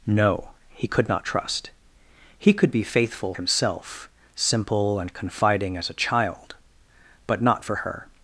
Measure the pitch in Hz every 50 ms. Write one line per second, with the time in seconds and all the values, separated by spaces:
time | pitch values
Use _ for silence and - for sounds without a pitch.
0 | _ 110 104 104 104 101 87 - - - - _ _ - - - - - - -
1 | 117 - 98 95 - - - 101 - - - - - - - _ _ - _ _
2 | _ - - - - - - _ - 202 202 208 - 139 120 113 101 - - 123
3 | 117 110 - - - 95 92 - 90 - - - 135 107 85 - - - - -
4 | - - _ _ _ _ _ - - - - 113 104 - 110 104 104 101 104 98
5 | 90 90 - - - 90 - - 110 104 104 98 101 92 92 87 85 - 95 -
6 | - - 123 120 113 87 - - - _ - - _ _ _ _ _ _ _ -
7 | - - - _ _ - 110 98 120 123 110 - - - 104 - - 90 85 -
8 | - - _ _